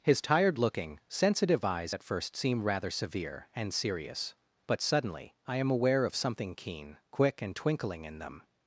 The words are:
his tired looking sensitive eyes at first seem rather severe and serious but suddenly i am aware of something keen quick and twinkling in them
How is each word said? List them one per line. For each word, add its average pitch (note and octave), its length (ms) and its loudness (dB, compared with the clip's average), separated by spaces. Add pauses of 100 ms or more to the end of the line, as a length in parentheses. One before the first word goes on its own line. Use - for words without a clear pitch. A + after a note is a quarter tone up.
his C#3+ 180 6
tired E3+ 360 4
looking D#2+ 500 0
sensitive F3+ 560 2
eyes E2+ 320 0
at - 120 -6
first - 320 -4
seem B2 260 0
rather G2+ 280 0
severe E2+ 680 -6
and G#2 180 -4
serious - 640 -6 (320)
but A#2 120 2
suddenly A2+ 540 -2 (120)
i B2+ 100 -4
am C3+ 160 2
aware B2+ 320 4
of G2 100 -2
something G#2+ 400 -4
keen D2+ 440 -10 (120)
quick C#3 320 2
and G2 140 -6
twinkling G#2 480 -2
in D#2 160 -12
them D2 240 -12 (240)